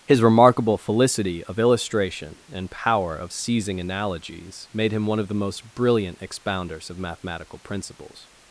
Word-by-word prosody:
His 140 -5 +6
remarkable 115 -1 +7
felicity 105 -6 +1
of - - -10
illustration 105 -9 +1
and 95 -1 -9
power 95 -8 0
of 90 +3 -11
seizing 105 -5 -2
analogies 90 -1 -7
made 110 0 0
him 105 -1 -2
one 110 +1 0
of 105 - -3
the 105 - -5
most 105 +3 -6
brilliant 115 -8 +1
expounders 95 -4 -7
of 90 - -14
mathematical 90 -1 -10
principles. 100 -3 -12
100 Hz, 150 wpm, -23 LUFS, 90-110 Hz, -, remarkable